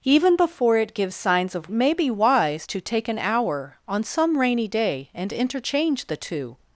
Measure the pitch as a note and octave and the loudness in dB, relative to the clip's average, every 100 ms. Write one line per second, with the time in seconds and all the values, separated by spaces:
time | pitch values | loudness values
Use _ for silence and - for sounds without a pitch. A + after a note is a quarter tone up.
0 | C4 D4 F#4 F4 E4+ - A#3+ A3+ A3 - | 4 4 6 4 2 2 2 2 0 -2
1 | F#3+ - G3+ F3+ F3+ F3 D#3 A3 C4 E4 | -4 -2 2 2 0 -6 -4 0 0 2
2 | C#4+ G#3 A3 C4 D3+ D#3 - F#3+ - A3+ | -2 2 2 4 2 -2 -6 -8 -4 -4
3 | A3+ A3 G3 A#3 G#3+ D3 C#3 - - G3+ | -2 -4 -2 0 -2 -4 -8 -16 -6 -4
4 | A3 - E4 D4+ B3+ A#3+ G#3+ A3 G#3+ C3+ | -2 0 2 2 2 0 0 0 0 -2
5 | C#3 - F#3+ - B3+ C4+ - C#4+ D#4+ C4+ | -6 -8 -6 -2 -2 -2 -2 0 0 -2
6 | - D3+ - D#3 B2 B2 _ | -4 -8 -4 -6 -6 -12 _